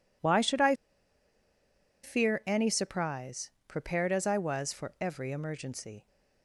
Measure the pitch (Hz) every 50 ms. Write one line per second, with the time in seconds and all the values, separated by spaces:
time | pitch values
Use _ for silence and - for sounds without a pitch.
0 | _ _ _ _ - 160 170 214 233 - - 254 277 277 277 - _ _ _ _
1 | _ _ _ _ _ _ _ _ _ _ _ _ _ _ _ _ _ _ _ _
2 | - - - 240 226 220 214 - - 190 202 214 226 226 - - 196 - - 185
3 | 170 156 143 131 127 - - - - - _ _ _ - - 156 - - 175 170
4 | 175 185 190 190 185 208 202 208 180 156 139 135 143 139 - - 151 - - _
5 | 180 185 156 - 131 131 139 147 151 156 156 143 - 131 123 - - 113 107 104
6 | _ _ _ _ _ _ _ _